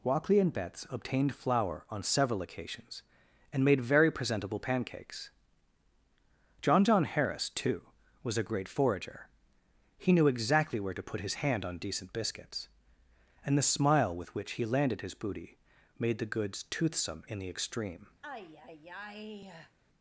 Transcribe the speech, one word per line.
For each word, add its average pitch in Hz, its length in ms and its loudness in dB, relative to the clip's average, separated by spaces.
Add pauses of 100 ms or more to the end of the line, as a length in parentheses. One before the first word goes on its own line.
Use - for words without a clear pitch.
Walkley 156 360 4
and 185 120 4
Betts - 380 -6
obtained 131 460 0
flour 110 540 0
on 104 120 -6
several 120 400 2
occasions, - 600 -10 (500)
and 135 100 2
made 139 180 6
very 143 300 6
presentable 107 480 -2
pancakes. - 720 -6 (1300)
John 165 220 6
John 196 200 6
Harris, - 460 -2
too, - 380 -4 (360)
was 113 140 -2
a 113 60 0
great 98 260 -4
forager - 580 0 (720)
he - 160 4
knew 165 120 8
exactly 127 540 2
where 95 160 -4
to 95 80 -8
put - 180 -6
his 95 140 -4
hand 123 280 0
on 90 140 -6
decent 92 340 -6
biscuits, - 560 -8 (760)
and 139 100 2
the 147 60 4
smile 139 540 4
with 87 180 -8
which 101 200 -6
he 117 120 -2
landed 120 360 0
his 95 120 -8
booty 87 460 -8 (400)
made 117 180 0
the 113 80 -4
goods 104 380 -4
toothsome 85 640 -4
in 104 100 -6
the 92 120 -6
extreme. 95 600 -6 (1900)